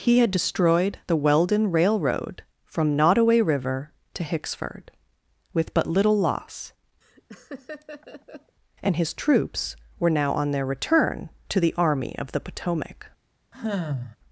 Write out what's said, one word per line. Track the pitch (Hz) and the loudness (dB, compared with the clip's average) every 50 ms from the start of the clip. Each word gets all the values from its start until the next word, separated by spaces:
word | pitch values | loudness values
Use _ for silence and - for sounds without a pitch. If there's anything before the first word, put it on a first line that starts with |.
He | - 240 240 | 4 4 4
had | 240 240 208 | 4 4 2
destroyed | 185 175 - - - - 180 165 165 170 185 202 196 - _ | 2 -2 -2 -2 0 2 4 4 4 4 2 -2 -4 -8 _
the | - 170 | -2 -2
Weldon | 151 143 147 147 156 175 180 208 214 220 196 | 2 4 4 4 4 4 4 2 2 2 2
Railroad | 165 165 170 196 220 202 160 131 87 - - - 180 - - _ _ _ _ | 2 2 2 2 2 0 0 0 0 -2 -4 -8 -10 -14 -20 _ _ _ _
from | _ - - 156 151 147 | _ -2 0 0 2 2
Nottoway | 143 156 165 196 226 233 226 233 233 | 4 4 4 4 4 4 4 4 4
River | 214 165 147 135 123 131 131 131 143 - _ _ _ _ _ | 2 2 0 -2 -2 -4 -4 -4 -6 -12 _ _ _ _ _
to | - 170 | -8 -6
Hicksford, | 151 175 156 - - - - - - - - - - _ _ _ _ _ _ _ _ _ _ _ _ - | -4 -4 -6 -6 -8 -8 -8 -8 -10 -10 -14 -20 -20 _ _ _ _ _ _ _ _ _ _ _ _ -2
with | 170 165 - _ | -2 -2 0 _
but | 170 - | -2 -2
little | 160 165 190 202 214 214 | 0 0 2 2 2 2
loss, | 208 185 147 110 - - - - - - - _ _ _ _ _ _ _ _ _ - _ _ - - - _ 294 262 _ - 302 - _ - 294 269 _ 254 - - _ - - 269 _ _ _ _ _ _ _ _ - | 2 2 0 -2 -2 -8 -12 -16 -16 -16 -16 _ _ _ _ _ _ _ _ _ -20 _ _ -20 -20 -16 _ -16 -16 _ -18 -18 -18 _ -18 -20 -18 _ -20 -20 -20 _ -20 -20 -20 _ _ _ _ _ _ _ _ -2
and | - 165 | 0 0
his | 156 165 - - | 0 -2 -4 -4
troops | - - - 294 196 127 - - - - - - - - - _ - | -4 2 4 4 4 2 0 -6 -8 -8 -8 -12 -16 -20 -20 _ -2
were | 170 170 | 0 2
now | 160 151 143 143 - | 2 2 0 0 0
on | - 147 147 | 0 0 0
their | 143 139 135 | 0 -2 -2
return | 131 139 139 - - 330 330 226 - - - - - - _ _ - | -4 -4 -6 0 2 2 4 4 2 -2 -6 -10 -14 -16 _ _ -2
to | - 190 | 0 2
the | 165 170 - | 2 2 2
Army | - 175 156 147 135 127 - - - | 2 0 2 2 0 -4 -6 -6 -8
of | 131 131 | -8 -4
the | - 143 | -6 -6
Potomac. | - - - - - 180 170 165 - - - - - - _ _ _ _ _ _ _ _ - 262 262 220 202 190 165 151 143 127 117 107 - _ _ _ | -6 -6 -12 -6 -4 -4 -2 -2 -4 -8 -12 -18 -20 -20 _ _ _ _ _ _ _ _ -14 -8 -6 -4 -4 -2 -4 -4 -4 -6 -6 -10 -14 _ _ _